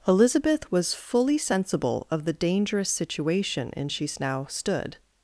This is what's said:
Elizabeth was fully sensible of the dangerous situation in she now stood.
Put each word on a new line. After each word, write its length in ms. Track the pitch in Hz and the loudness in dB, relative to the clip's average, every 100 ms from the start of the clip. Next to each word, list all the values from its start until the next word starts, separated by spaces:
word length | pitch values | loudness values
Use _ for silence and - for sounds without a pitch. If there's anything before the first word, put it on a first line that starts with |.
| - | 6
Elizabeth 640 | 185 240 311 311 302 - | 6 6 6 2 0 0
was 240 | 180 175 | 0 0
fully 420 | - - 240 254 302 | -6 -2 0 2 0
sensible 680 | - 190 190 165 135 113 - | 0 -2 0 -2 0 -2 -4
of 160 | 160 | -4
the 80 | 156 | -4
dangerous 560 | 160 170 190 202 208 190 | -2 0 0 0 -2 -2
situation 800 | - 165 - 151 185 196 - - - | -4 -4 -2 0 0 -2 -4 -6 -6
in 100 | 143 | -6
she 200 | - 147 - | -4 -6 -4
now 280 | 135 135 139 | -4 -4 -6
stood. 500 | - - 170 - - _ _ | -6 -2 -2 -4 -12 _ _